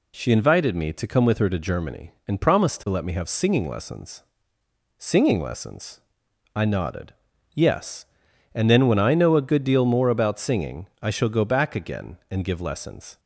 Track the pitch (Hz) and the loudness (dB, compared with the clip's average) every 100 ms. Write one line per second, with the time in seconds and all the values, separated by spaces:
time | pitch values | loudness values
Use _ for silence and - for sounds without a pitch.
0 | _ - 127 110 123 175 147 87 78 - | _ -6 2 4 4 4 2 -2 -4 -4
1 | 113 131 120 110 101 87 80 87 78 60 | -2 2 4 4 2 0 -2 -2 -2 -8
2 | 87 _ - 101 156 196 185 - 101 92 | -16 _ -6 0 2 2 2 -2 -4 -4
3 | 85 90 82 - 190 170 80 55 - 52 | -2 -6 -6 -2 0 0 -2 -8 -10 -14
4 | - - _ _ _ _ _ _ _ _ | -14 -20 _ _ _ _ _ _ _ _
5 | - 185 294 95 65 58 53 50 - - | 0 2 4 2 -2 -8 -12 -14 -18 -20
6 | _ _ _ _ _ 107 107 101 76 - | _ _ _ _ _ -2 0 0 -2 -6
7 | - _ _ _ _ - 160 - - - | -16 _ _ _ _ 2 2 2 -8 -18
8 | - _ _ _ _ 110 113 120 131 101 | -20 _ _ _ _ 0 4 6 6 4
9 | 107 160 170 156 131 147 135 131 123 120 | 4 4 4 2 2 0 2 2 4 2
10 | 127 117 107 104 - 113 69 69 92 _ | 2 2 0 -2 -2 -2 -2 -8 -14 _
11 | 107 - 117 113 107 127 151 104 80 58 | -6 -2 0 2 2 0 0 -4 -6 -10
12 | 50 85 _ 95 92 85 85 - - 50 | -10 -16 _ -4 -2 -4 -4 -6 -10 -16
13 | - - | -18 -20